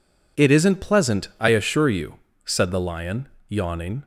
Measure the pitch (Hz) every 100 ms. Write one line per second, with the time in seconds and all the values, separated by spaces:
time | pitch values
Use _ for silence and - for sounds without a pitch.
0 | _ _ _ - 143 151 190 190 - 208
1 | 123 101 - _ 113 110 - 151 151 95
2 | 73 - _ _ - - 95 92 90 85
3 | 85 110 139 - _ 104 87 85 87 120